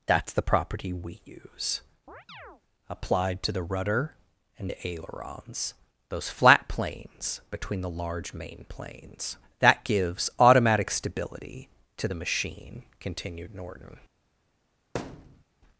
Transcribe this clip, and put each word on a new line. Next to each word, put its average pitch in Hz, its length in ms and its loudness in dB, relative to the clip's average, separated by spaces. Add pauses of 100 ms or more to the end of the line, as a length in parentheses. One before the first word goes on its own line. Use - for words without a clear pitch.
"That's - 260 2
the - 80 2
property - 540 0
we 90 300 -8
use, - 580 -8 (1080)
applied 95 560 -2
to 107 80 -2
the 92 100 -2
rudder 98 540 -2 (420)
and 98 120 -6
the - 200 -6
ailerons - 880 -8 (360)
those - 200 -4
flat - 400 8
planes - 800 -6
between 98 320 -4
the 90 80 -4
large 85 420 -6
main 82 380 -10
planes. - 640 -10 (240)
That - 240 8
gives 90 460 0 (100)
automatic 120 500 8
stability - 760 -6 (300)
to - 100 -2
the 98 80 -2
machine," - 720 -6 (140)
continued 87 560 -8
Norton. - 440 -12 (1800)